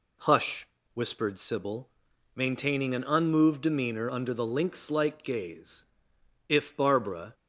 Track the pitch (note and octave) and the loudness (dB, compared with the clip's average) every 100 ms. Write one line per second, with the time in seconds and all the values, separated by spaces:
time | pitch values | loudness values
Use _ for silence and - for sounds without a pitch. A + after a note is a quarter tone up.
0 | _ _ - C#3 - - - _ _ - | _ _ 4 4 2 -6 -12 _ _ -4
1 | A#2+ - G#2+ F#2+ - A2 G2 A2+ C3+ _ | -4 0 -4 -2 -4 -4 -4 -8 -12 _
2 | _ _ _ - C3 B2+ C#3+ C#3 C3+ B2+ | _ _ _ -4 -2 0 0 0 0 -2
3 | C3 D#3 E3 D#3 D#3+ D3 D#3 D3 B2 A2 | 0 2 4 6 4 4 0 0 -2 -2
4 | A#2+ B2+ B2+ A#2 A2+ C3 F3+ - - D3+ | -2 -2 -4 -2 -2 0 -2 -4 -2 0
5 | D3+ D3+ - A#2+ F2 D#2+ - - - _ | 0 -2 -6 -4 -6 -12 -12 -14 -14 _
6 | _ _ _ _ - D3 - - C#3 C3+ | _ _ _ _ 0 0 0 0 4 4
7 | G2+ E2+ F#2+ - | 2 -8 -10 -16